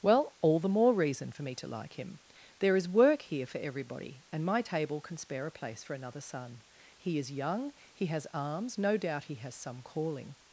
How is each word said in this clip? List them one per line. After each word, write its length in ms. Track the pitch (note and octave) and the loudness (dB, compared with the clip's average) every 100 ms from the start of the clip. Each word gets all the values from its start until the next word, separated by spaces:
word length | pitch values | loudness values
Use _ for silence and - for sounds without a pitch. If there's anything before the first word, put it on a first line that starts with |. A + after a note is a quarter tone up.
"Well, 340 | F#3+ B3 D4 - | 8 6 4 2
all 160 | D#3+ D#3+ | 4 4
the 100 | F#3+ | 4
more 280 | G3+ A#3+ | 6 6
reason 360 | G#3+ D3+ C3+ C3 | 6 2 0 -6
for 120 | - | -8
me 100 | C#3 | -8
to 120 | B2+ - | -8 -8
like 260 | A2 - | -8 -8
him. 280 | - B2+ D#3+ - - - - | -10 -10 -12 -18 -20 -20 0
There 160 | G3 | 4
is 140 | F#3+ F3 | 4 4
work 320 | G3+ C4+ D4+ | 8 8 6
here 240 | - D3 | 0 -4
for 140 | B2+ - | -4 -4
everybody, 640 | D3 C3 B2 B2+ - C3 - | -4 -6 -6 -8 -8 -12 -6
and 120 | D#3+ | -2
my 200 | E3+ A3+ | 0 0
table 400 | A#3 E3 D3+ D3+ | 0 -2 0 -4
can 160 | - E3 | -6 -12
spare 280 | - C3 | -8 -6
a 60 | D3+ | -6
place 320 | - B2+ A2+ | -6 -8 -8
for 100 | - | -10
another 280 | C#3 C3 C#3 | -8 -8 -10
son. 420 | - C3 B2 A#2+ - - - - | -10 -10 -10 -14 -20 -20 -20 -8
He 200 | F3+ D#3 | -2 -2
is 140 | C3 | -2
young, 420 | C#3 C#3 G#3 C#4+ - - | -4 -2 -2 -4 -10 -20
he 120 | - | -6
has 220 | F3+ D#3+ - | -2 -2 -4
arms; 440 | D#3 C#3+ D#3+ B3 G#3 | -4 -4 -4 -6 -2
no 180 | G3+ | 0
doubt 300 | G#3+ F3+ D3 | 0 0 -4
he 100 | - | -6
has 200 | C3 B2+ | -10 -10
some 260 | - C#3 B2 | -10 -12 -12
calling." 560 | - D#3+ D#3+ C#3 A#2 C#3+ - | -8 -4 -4 -4 -10 -18 -20